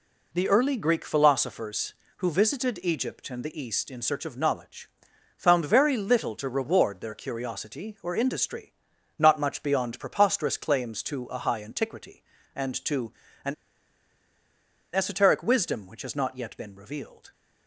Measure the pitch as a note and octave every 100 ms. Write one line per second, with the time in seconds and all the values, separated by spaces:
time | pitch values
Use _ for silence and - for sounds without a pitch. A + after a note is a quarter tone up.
0 | _ _ _ F3 F#3 G3+ C4+ C4 D3+ E3
1 | - D3+ D3 C3+ A#2+ - A2 - - _
2 | _ _ F3+ D3+ A3 C4+ B3+ G#3+ F3+ D#3
3 | A#2+ - - B2 C#3 D#3+ B2 - - B2
4 | - C#3+ D#3 B2 D#3 G#2+ - - - _
5 | _ _ _ _ F3+ F3 D3 A3+ D4 B3
6 | G3 A3+ B2+ G#2+ C3+ C3 B2+ F#3 A2+ F#2+
7 | A2 G#2 C#3 A#2 A#2+ G#2+ A2 C3+ G#3+ G#3
8 | F3 F3+ B3+ D#3 - A#2 - _ _ _
9 | _ - D#3 D3 C#3+ - D3 C#3 A#2+ A#2
10 | C3+ - G3+ - D3 - - C#3 A#2+ G#2+
11 | - C#3 B2 B2 C3+ A2+ G#2 - A3+ A2
12 | - - _ _ _ - C3+ B2 - C#3+
13 | A#2 _ _ _ C#3+ D3 _ _ _ _
14 | _ _ _ _ _ _ _ _ _ F#3
15 | F#3 F3+ G3 D#3 F3 B3 - A#2+ F#2 A2+
16 | B2+ C#3+ B2+ B2+ A#2+ - G#2 G2 G2+ D3
17 | A2+ - - _ _ _